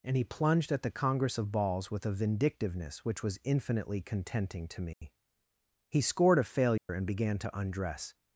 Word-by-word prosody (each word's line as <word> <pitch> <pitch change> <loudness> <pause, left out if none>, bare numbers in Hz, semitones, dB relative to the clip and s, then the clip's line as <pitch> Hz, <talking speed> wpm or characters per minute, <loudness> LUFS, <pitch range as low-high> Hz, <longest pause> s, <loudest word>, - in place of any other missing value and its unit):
And 130 +1 0
he 125 - +3
plunged 155 +3 +2
at 140 -2 +1
the 120 - -2
congress 130 +2 +1
of 105 -3 -2
balls 95 -3 0
with 105 0 -5
a 105 - 0
vindictiveness 105 - -1
which 115 -4 -2
was 100 -3 -3
infinitely 120 -7 -1
contenting 95 -2 -4
to 95 - -8
me. 80 -3 -10 0.8
He 150 - +3
scored 175 +6 +7
a - - +4
failure 120 -9 +1
and 95 +2 -3
began 105 +1 -1
to 100 - -6
undress. 95 -4 -4
105 Hz, 180 wpm, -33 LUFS, 95-130 Hz, 0.8 s, scored